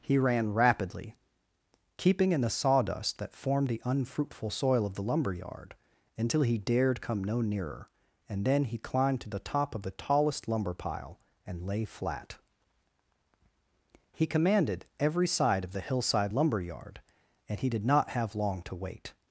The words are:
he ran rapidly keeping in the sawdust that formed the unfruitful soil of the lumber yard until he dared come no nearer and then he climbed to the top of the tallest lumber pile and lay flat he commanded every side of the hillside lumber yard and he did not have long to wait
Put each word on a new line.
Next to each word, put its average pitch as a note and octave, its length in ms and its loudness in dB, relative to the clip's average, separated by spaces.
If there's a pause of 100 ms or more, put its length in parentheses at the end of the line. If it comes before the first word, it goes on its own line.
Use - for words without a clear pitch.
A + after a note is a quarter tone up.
he C#3 160 2
ran A#2+ 360 2
rapidly G#2+ 600 2 (800)
keeping F#3 340 4
in D3+ 100 2
the A#2+ 80 2
sawdust B2 680 0
that - 160 -8
formed C#3 320 0
the A#2+ 180 -2
unfruitful C3 640 -2
soil B2+ 360 2
of G2 100 -4
the G2+ 80 -4
lumber A#2 300 0
yard F2 420 -10 (420)
until A#2 240 2
he A#2 160 4
dared B2 440 2
come G#2+ 220 -2
no A2+ 180 0
nearer F#2+ 480 -4 (380)
and G2+ 180 -4
then C#3 200 4
he A#2 120 -6
climbed C3 440 0
to - 80 -10
the G2+ 100 -6
top C#3+ 360 -2
of G2+ 80 -6
the G2 80 -6
tallest D3 560 0
lumber G#2+ 260 0
pile E2 460 -8 (260)
and F2 200 -6
lay G#2 200 -2
flat D#2+ 520 -6 (1700)
he D#3+ 140 2
commanded D#3+ 600 2 (120)
every D#3+ 300 2
side G#2 360 2
of F#2 80 -10
the G2 100 -4
hillside G#2+ 520 0
lumber B2 300 2
yard E2+ 400 -10 (480)
and G#2+ 100 -4
he C3 100 -2
did A2 160 -2
not C#3+ 260 4
have A#2 240 -2
long G2+ 280 -2
to - 120 -8
wait F2+ 380 -10 (180)